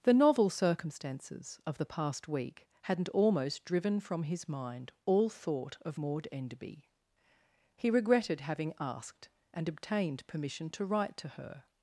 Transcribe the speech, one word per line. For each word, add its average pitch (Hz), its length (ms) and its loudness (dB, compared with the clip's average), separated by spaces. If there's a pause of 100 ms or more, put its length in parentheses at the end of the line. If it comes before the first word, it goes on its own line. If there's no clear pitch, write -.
The 247 100 6
novel 254 360 8
circumstances - 1160 -2
of 151 120 -4
the 156 80 -2
past 151 420 -4
week 139 400 -6 (160)
hadn't 180 260 0
almost 185 540 2
driven 208 360 0
from 170 240 -4
his 165 260 -4
mind 127 420 -8 (140)
all 202 240 4
thought 139 540 -4
of 160 160 -6
Maud 147 340 -4
Enderby. 131 580 -10 (880)
He 233 160 0
regretted 226 500 4
having 156 380 -4
asked 117 500 -8 (240)
and 165 140 -4
obtained 165 640 -4
permission 156 420 -6
to - 140 -6
write 202 320 -2
to 151 120 -12
her. - 360 -14 (180)